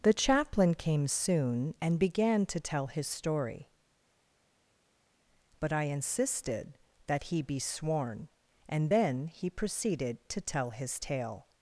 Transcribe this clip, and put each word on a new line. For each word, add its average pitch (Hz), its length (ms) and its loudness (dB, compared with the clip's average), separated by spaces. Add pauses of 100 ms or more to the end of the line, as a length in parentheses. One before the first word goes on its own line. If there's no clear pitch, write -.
The 214 100 8
chaplain 240 600 4
came 151 340 0
soon, 135 720 0
and 165 180 2
began 208 480 4
to 165 140 -4
tell 139 260 -2
his 147 200 -4
story, 151 600 -4 (1900)
but 156 120 -2
I 151 120 0
insisted, 143 960 -2 (300)
that 147 240 0
he 165 100 0
be 139 160 -4
sworn, 151 680 -4 (400)
and 156 240 0
then 156 380 2
he 180 240 -6
proceeded 139 800 -4
to - 100 -4
tell 127 300 -4
his 123 280 -8
tale. 113 500 -6 (140)